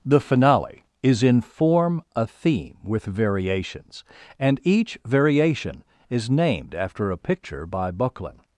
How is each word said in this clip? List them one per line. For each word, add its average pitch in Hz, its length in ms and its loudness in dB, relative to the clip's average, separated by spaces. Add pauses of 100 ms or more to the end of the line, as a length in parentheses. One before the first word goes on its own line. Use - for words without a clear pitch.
The 139 160 4
Finale 127 640 2 (200)
is 127 180 4
in 123 200 4
form 170 600 0 (140)
a 117 100 0
theme 131 580 -4
with 107 220 -4
variations, 98 1000 -4 (360)
and 135 240 0
each 214 420 0
variation 143 800 0 (260)
is 117 180 -4
named 135 460 0
after 95 380 -6
a 90 60 -6
picture 85 500 -8
by 92 260 -6
Böcklin. 95 480 -6 (180)